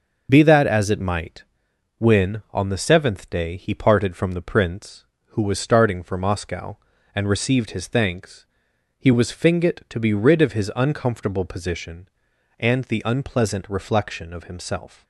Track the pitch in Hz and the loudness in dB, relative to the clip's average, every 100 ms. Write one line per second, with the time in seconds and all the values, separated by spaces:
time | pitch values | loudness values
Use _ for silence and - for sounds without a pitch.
0 | _ _ - 135 156 147 139 107 101 104 | _ _ 4 6 8 6 4 0 0 -2
1 | 92 87 85 - _ _ _ _ _ _ | -2 -4 -6 -16 _ _ _ _ _ _
2 | 113 107 92 107 _ - 98 98 - 160 | 4 4 2 -4 _ -6 -4 -4 2 2
3 | 143 95 - 87 82 92 - 101 - 104 | 2 -4 -8 -6 -6 -8 -8 -2 2 4
4 | 98 85 98 90 - 110 87 92 - - | 2 -4 -6 -6 -2 0 0 -4 -14 -20
5 | _ _ _ - 101 98 - 117 113 90 | _ _ _ -6 -4 -4 2 4 4 0
6 | 87 92 95 104 - 90 98 107 _ _ | -8 -4 -2 -4 -6 -12 -12 -16 _ _
7 | _ 104 101 101 - 131 110 95 87 120 | _ -4 -2 -2 0 -2 -2 -10 -4 0
8 | 101 87 - - _ _ _ _ _ _ | 0 -4 -16 -20 _ _ _ _ _ _
9 | 135 120 117 - 160 170 170 - _ 123 | 2 4 0 2 2 2 -2 -4 _ -4
10 | 113 104 117 165 143 113 98 120 135 147 | -2 2 4 4 2 0 -4 -2 -2 -2
11 | 127 113 110 95 90 98 90 82 - 85 | -4 -4 -4 -4 -6 -6 -6 -8 -10 -16
12 | 92 _ _ _ _ _ 117 127 127 113 | -20 _ _ _ _ _ -2 -2 -2 -4
13 | 110 127 - 127 110 98 - 95 - 110 | -2 -4 -4 -2 -2 -4 -6 -8 -2 -2
14 | - - 85 85 - 90 - 90 - _ | -2 -12 -14 -14 -14 -14 -8 -10 -10 _